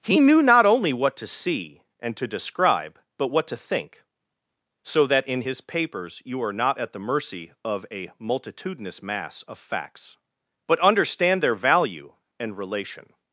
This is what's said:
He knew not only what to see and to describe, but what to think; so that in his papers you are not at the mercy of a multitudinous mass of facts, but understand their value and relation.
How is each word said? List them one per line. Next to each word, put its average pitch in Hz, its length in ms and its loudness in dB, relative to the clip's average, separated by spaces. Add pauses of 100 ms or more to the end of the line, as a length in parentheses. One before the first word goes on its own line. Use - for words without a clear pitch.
He 220 160 4
knew 294 220 8
not 240 240 8
only 202 280 4
what 131 240 0
to 107 100 -8
see 92 540 -6 (180)
and 117 180 -6
to 127 100 -4
describe, 101 720 -2 (180)
but 143 100 0
what 151 200 0
to 120 100 -6
think; - 460 -6 (760)
so 151 240 2
that 135 220 2
in 127 160 -2
his 127 180 -6
papers 104 680 -8
you 127 160 -6
are 107 120 -2
not 123 260 0
at 120 140 -6
the 101 60 -12
mercy 101 520 -6 (140)
of 104 260 -4
a 95 260 -10
multitudinous 123 840 -8
mass 95 400 -8
of - 160 -16
facts, - 580 -10 (500)
but 165 120 2
understand 180 640 2
their 123 120 2
value 104 580 0 (260)
and 110 180 -6
relation. 98 560 -8 (200)